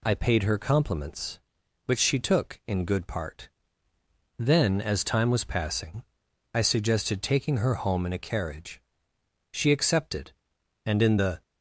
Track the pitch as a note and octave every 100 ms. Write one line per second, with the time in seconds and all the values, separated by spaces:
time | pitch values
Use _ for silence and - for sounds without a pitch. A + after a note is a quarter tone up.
0 | A2+ G2+ - A2+ G2 G#2 - D3 D3 D#2+
1 | D2 - - - _ _ _ _ - B2+
2 | - C3 - F#3+ - - - F#2+ F2 G2
3 | F2 E2 D#2+ - - _ _ _ _ _
4 | _ _ _ - A#2 E3 A2+ G2 G#2 G2+
5 | - A2+ A#2+ B2 - F2+ E2 - D#2 G2+
6 | - _ _ _ _ A#2+ A2 A#2 A2 A2
7 | - G2 - C3+ - C3 B2 G#2 G2 F#2
8 | F2+ F2+ - A2 E2+ D2+ - - _ _
9 | _ _ _ _ _ - D3 C#3+ - E3
10 | - D2+ - _ _ _ _ _ A2 G#2
11 | A2+ G#2+ G2 F2 _ _